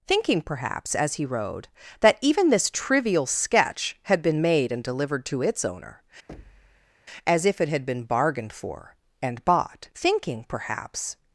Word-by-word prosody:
Thinking, 380 - +2
perhaps, 145 -5 -5
as 150 0 0
he 150 - -4
rode, 115 -7 -6 0.3
that 220 -1 +7
even 315 +6 +4
this 215 -8 +4
trivial 225 - +1
sketch 125 - +2
had 190 -5 +2
been 155 -2 +1
made 155 -7 +2
and 120 0 -5
delivered 135 +2 -4
to 135 -3 -3
its 230 - 0
owner, 90 0 -9 1.2
as 170 +1 +3
if 200 -1 +2
it 170 -3 +1
had 150 -4 -2
been 125 -2 -5
bargained 120 -1 -1
for - - -12 0.3
and 125 -2 -5
bought. 175 -1 +1
Thinking, 355 - -1
perhaps - - -6
150 Hz, 155 wpm, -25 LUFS, 125-200 Hz, 1.2 s, that